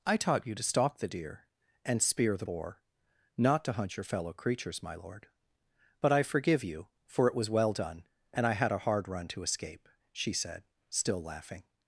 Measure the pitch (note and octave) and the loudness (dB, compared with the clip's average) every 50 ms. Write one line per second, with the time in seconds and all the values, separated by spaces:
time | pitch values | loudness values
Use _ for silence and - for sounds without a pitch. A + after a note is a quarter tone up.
0 | _ - G#3+ A3 - G3 D3 - - A#2+ G#2+ - - - - B2+ B2+ C#3+ - - | _ 0 0 2 2 2 2 2 0 -4 -6 -4 -4 2 4 4 4 4 2 -2
1 | A#2 F2+ - F2+ D#2 D2 - - _ _ _ _ _ _ _ _ _ - B2 A2+ | -6 -4 -4 -6 -8 -8 -12 -14 _ _ _ _ _ _ _ _ _ 0 2 2
2 | - - - - A#2+ A2 G2+ F#2 - - F2+ E2 D#2+ E2+ - _ _ _ _ _ | 2 2 4 4 2 2 2 0 -4 -6 -6 -6 -6 -8 -10 _ _ _ _ _
3 | _ _ _ _ _ _ _ - A#2 C3 C#3+ D#3 - - A#2+ - G#2 F#2 - - | _ _ _ _ _ _ _ 2 4 4 4 2 0 -2 -2 -2 -4 -4 -6 -8
4 | F#2+ - - F#2+ E2+ E2+ E2+ - - A#2+ B2 A#2+ - F2+ D#2+ - - E2 D#2+ E2 | -6 -4 -4 -4 -4 -6 -8 -4 -2 -2 -2 -2 -4 -10 -10 -10 -10 -10 -12 -10
5 | F2 F#2 F#2+ G#2 - _ _ _ _ _ _ _ _ _ _ _ _ _ _ _ | -12 -14 -14 -16 -18 _ _ _ _ _ _ _ _ _ _ _ _ _ _ _
6 | - C#3+ C#3+ C#3+ C#3 - - D3 C3 E3+ D#3+ C3+ - F2+ D#2 D#2+ F2+ _ _ _ | 4 4 4 4 4 2 0 2 4 4 2 4 2 -6 -8 -10 -12 _ _ _
7 | _ _ - - B2+ B2 - B2 G#2+ G#2+ A2 A2 A2+ A2 G2+ - F#2+ D#2+ D#2+ E2+ | _ _ 2 4 4 4 4 2 -2 2 4 4 4 4 2 -2 -4 -6 -8 -12
8 | - _ _ _ _ _ - C3 A#2 A#2 A2+ F#2+ B2+ G#2+ G2+ G2 - A2+ G#2+ G#2 | -16 _ _ _ _ _ -2 2 2 2 2 2 2 2 2 0 2 2 0 0
9 | F2+ F#2 F#2 F2+ F2 F2 - F#2+ F2 - - - - D#2+ E2 - _ _ _ _ | 0 -2 -6 -6 -6 -8 -8 -6 -4 -4 -4 -4 -6 -12 -12 -16 _ _ _ _
10 | _ _ _ - - A2+ G#2 - - F2 E2 F2 _ _ _ _ _ _ - - | _ _ _ -6 -4 -4 -2 -4 -4 -6 -8 -12 _ _ _ _ _ _ -4 -2
11 | - - G2+ F2+ D#2+ D#2+ D#2 D#2 - - - F2 - _ _ _ _ | 0 0 -2 -2 -4 -8 -12 -12 -12 -12 -14 -14 -16 _ _ _ _